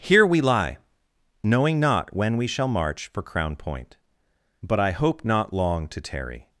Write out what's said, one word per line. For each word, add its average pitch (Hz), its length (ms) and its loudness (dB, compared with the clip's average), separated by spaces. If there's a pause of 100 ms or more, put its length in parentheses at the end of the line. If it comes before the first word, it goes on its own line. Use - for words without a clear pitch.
"Here 208 220 6
we 170 160 2
lie, 110 360 0 (640)
knowing 135 360 2
not 135 320 0
when 107 240 0
we 120 120 -2
shall 131 200 -4
march 82 460 -4
for 101 80 -6
Crown 78 340 -4
Point; 67 420 -12 (640)
but 101 160 0
I 98 100 4
hope 147 340 0
not 107 300 0
long 87 360 -2
to - 120 -12
tarry. 62 460 -10 (120)